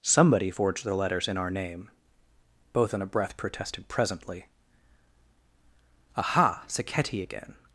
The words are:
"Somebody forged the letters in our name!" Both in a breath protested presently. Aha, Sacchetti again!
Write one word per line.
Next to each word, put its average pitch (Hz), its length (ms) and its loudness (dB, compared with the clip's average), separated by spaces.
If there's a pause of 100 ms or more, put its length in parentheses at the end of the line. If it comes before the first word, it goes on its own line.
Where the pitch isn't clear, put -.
"Somebody 113 500 6
forged 95 360 -2
the 98 100 -2
letters 92 340 -2
in 98 80 -4
our 92 140 -2
name!" 92 400 -6 (800)
Both 113 220 2
in 98 80 -2
a 95 40 -4
breath 101 300 -2
protested - 520 -8
presently. 98 580 -4 (1700)
Aha, - 500 2
Sacchetti - 560 -4
again! - 360 -10 (200)